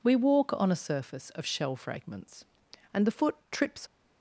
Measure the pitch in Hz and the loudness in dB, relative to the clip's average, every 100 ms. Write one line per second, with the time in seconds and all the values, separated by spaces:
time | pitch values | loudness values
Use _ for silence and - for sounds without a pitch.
0 | 240 254 269 285 269 - 196 175 - 143 | 4 4 6 4 2 0 2 0 -2 -6
1 | - 135 - - - - 139 131 - - | -6 -14 -12 -10 -6 -4 -4 -4 -8 -10
2 | - 101 - - - _ _ - _ 202 | -10 -14 -14 -20 -20 _ _ -20 _ 0
3 | 208 - 302 - _ - 285 - - _ | 0 2 -2 -2 _ -2 -2 -2 -20 _
4 | _ _ | _ _